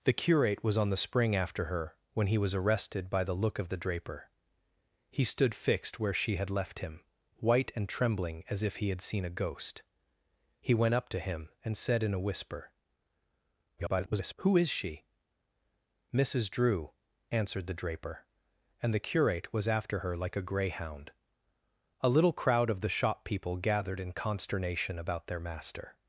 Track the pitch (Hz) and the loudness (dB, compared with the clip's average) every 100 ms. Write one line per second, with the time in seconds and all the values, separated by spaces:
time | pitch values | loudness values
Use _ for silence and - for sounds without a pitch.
0 | - - - 160 117 104 110 104 104 95 | 2 2 4 4 4 2 2 2 2 2
1 | - 123 113 101 90 - 80 87 78 _ | 2 2 4 2 0 -2 -2 -2 -4 _
2 | _ - 98 107 101 95 98 107 - 101 | _ 0 2 2 2 2 2 2 0 -2
3 | 92 95 92 90 107 - 90 92 92 87 | -2 -2 0 0 0 -2 -4 -4 -2 -4
4 | - 73 - _ _ _ _ _ _ _ | -6 -12 -14 _ _ _ _ _ _ _
5 | _ - 127 - 127 - - 101 - - | _ -2 0 2 0 0 0 0 -2 -2
6 | 104 95 - 87 92 98 92 - 82 78 | -2 0 -2 -2 -2 -2 -4 -8 -10 -10
7 | _ _ _ _ 110 123 131 - 101 - | _ _ _ _ 2 4 2 -4 -4 0
8 | 120 98 87 82 - 101 104 - 101 92 | 0 2 -2 -6 -4 -2 -2 0 -2 0
9 | - 104 90 90 92 71 - - _ _ | 0 0 -4 -2 -4 -2 -6 -6 _ _
10 | _ _ _ _ _ _ - 117 113 120 | _ _ _ _ _ _ 0 4 4 2
11 | - 92 95 82 80 _ 113 107 - 117 | -2 -4 -4 -6 -8 _ -2 0 2 2
12 | 107 98 98 92 - 78 - _ _ _ | 2 0 -2 -4 -6 -10 -12 _ _ _
13 | _ _ _ _ _ _ _ _ 98 92 | _ _ _ _ _ _ _ _ 0 0
14 | 92 101 104 - 196 185 170 - 90 78 | 2 -2 -2 0 2 4 4 0 -4 -8
15 | _ _ _ _ _ _ _ _ _ _ | _ _ _ _ _ _ _ _ _ _
16 | _ 120 139 131 107 - 120 95 76 _ | _ 2 2 2 0 2 2 2 -4 _
17 | _ _ _ 117 104 98 90 85 87 80 | _ _ _ -2 0 -2 -4 -4 -4 -4
18 | 80 82 _ _ _ _ _ _ 120 107 | -8 -10 _ _ _ _ _ _ 0 0
19 | - 165 131 85 - 113 101 110 - 98 | 0 2 2 2 -2 -2 2 0 -2 -4
20 | 92 87 90 101 90 98 95 - 80 76 | -2 -2 -2 -4 -2 0 0 -2 -8 -8
21 | 73 _ _ _ _ _ _ _ _ _ | -16 _ _ _ _ _ _ _ _ _
22 | 127 139 170 - - 120 117 95 101 - | 4 6 4 2 2 4 2 0 -2 0
23 | 113 104 - 98 90 90 107 104 98 92 | 0 -2 -4 -4 -2 -2 0 0 -2 -6
24 | 92 - 110 101 - 98 90 87 - 85 | -6 -4 -4 -2 -2 -2 -2 -2 -4 -4
25 | 82 87 - 87 85 82 - - - - | -4 -4 -4 -6 -4 -4 -6 -6 -14 -18